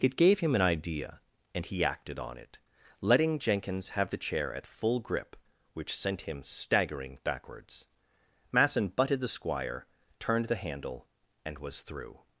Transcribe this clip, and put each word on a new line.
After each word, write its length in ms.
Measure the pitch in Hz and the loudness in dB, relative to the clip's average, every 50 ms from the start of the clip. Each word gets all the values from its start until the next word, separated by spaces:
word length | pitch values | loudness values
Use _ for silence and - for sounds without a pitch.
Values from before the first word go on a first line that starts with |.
It 160 | 131 131 - | 4 2 6
gave 220 | - 165 180 202 - | 6 6 6 6 6
him 160 | 175 156 131 | 4 2 4
an 60 | 101 | 6
idea, 600 | 92 90 85 82 - 85 80 73 64 - - - _ _ _ _ _ _ - | 6 4 4 2 0 -4 -4 -4 -4 -8 -12 -18 _ _ _ _ _ _ -6
and 100 | 87 82 | -6 -6
he 200 | - 92 90 82 | -4 -2 0 0
acted 340 | 71 69 - _ 73 71 65 | 0 0 -4 _ -10 -8 -6
on 180 | 62 60 60 | -8 -8 -10
it. 200 | 60 58 _ - - _ _ _ _ - - - _ | -12 -16 _ -20 -20 _ _ _ _ -20 -20 -14 _
Letting 400 | - 101 120 143 160 160 156 143 | 4 4 4 6 4 2 0 0
Jenkins 500 | - 113 104 101 - 98 92 95 92 - | 2 2 0 2 0 -2 -4 -4 -4 -4
have 200 | - 101 98 - | -2 -2 0 0
the 80 | - | -2
chair 360 | - - - 87 78 73 65 57 | -6 -4 -2 -2 -2 -2 -2 -4
at 140 | 67 - | -8 -10
full 320 | - - - - 113 123 123 | -12 -10 -2 0 0 0 0
grip, 380 | 107 - 90 76 - _ - - _ _ _ _ _ _ _ | -2 -2 -4 -4 -4 _ -20 -20 _ _ _ _ _ _ _
which 220 | 80 76 - - | -8 -6 -4 -4
sent 260 | - - 95 98 90 | -2 -2 -2 -4 -4
him 220 | - - 76 71 67 | -6 -8 -8 -8 -6
staggering 760 | - - - - - 117 104 92 78 78 69 67 65 67 - _ | -4 -4 -4 0 2 2 2 2 0 -4 -8 -8 -10 -12 -4 _
backwards, 600 | 78 67 62 - - 58 55 52 - - - - _ _ _ _ _ _ _ _ _ _ _ _ _ | -4 -4 -4 -8 -14 -16 -16 -12 -12 -12 -12 -12 _ _ _ _ _ _ _ _ _ _ _ _ _
Masson 380 | - 123 139 139 - 123 104 92 | 4 4 4 6 4 2 2 2
butted 320 | - - 131 135 139 131 | 2 2 2 2 2 0
the 60 | 127 | 0
squire, 580 | 113 - - - 85 76 67 65 62 60 62 - _ _ _ _ _ _ _ | -2 -2 -2 -2 -2 -2 -2 -2 -4 -6 -8 -10 _ _ _ _ _ _ _
turned 280 | - - 113 117 117 | -2 0 2 2 2
the 80 | 117 117 | 0 -2
handle, 500 | 98 98 85 71 71 69 67 64 64 - _ _ _ _ _ _ _ _ | -2 -2 -6 -6 -6 -6 -8 -8 -8 -12 _ _ _ _ _ _ _ _
and 140 | 78 76 69 | -10 -8 -6
was 220 | 69 71 - - | -8 -6 -6 -6
through. 400 | - - 80 69 60 55 55 - _ _ _ _ | -6 -6 -10 -10 -10 -12 -14 -20 _ _ _ _